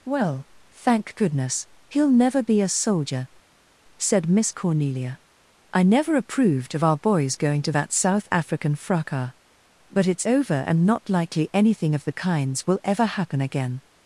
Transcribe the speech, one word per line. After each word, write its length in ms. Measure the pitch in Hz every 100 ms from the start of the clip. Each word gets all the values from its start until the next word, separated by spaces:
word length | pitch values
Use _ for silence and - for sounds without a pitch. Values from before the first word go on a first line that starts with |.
"Well, 420 | 254 277 190 135 - - -
thank 420 | - - 226 -
goodness, 520 | - 196 143 131 - - - _
he'll 200 | 285 294
never 320 | 247 254 269
be 180 | 233 208
a 100 | 190
soldier," 600 | - 226 185 143 131 131 - _ _ _ _ _ _
said 320 | - 202 160
Miss 220 | 196 220
Cornelia. 680 | - 180 156 143 131 127 131 _ _ _ _ _
"I 100 | 185
never 320 | 185 240 311
approved 600 | 294 - - 233 135 127
of 100 | 151
our 120 | 160 156
boys 400 | 220 190 135 -
going 260 | 147 147
to 80 | 143
that 220 | 147 -
South 360 | - 190 202 -
African 440 | 175 - 160 151
fracas. 580 | 147 - 175 151 135 127 - _ _ _ _ _
But 160 | 196 185
it's 220 | 175 220
over, 380 | 262 269 143 -
and 180 | 165
not 240 | 180 233 -
likely 400 | 185 165 160 151
anything 400 | 196 214 208 160
of 100 | 147
the 80 | -
kinds 540 | - 185 160 135 131 -
will 140 | 190
ever 220 | 190 202 220
happen 340 | - 170 139
again. 420 | 135 143 127 127 _ _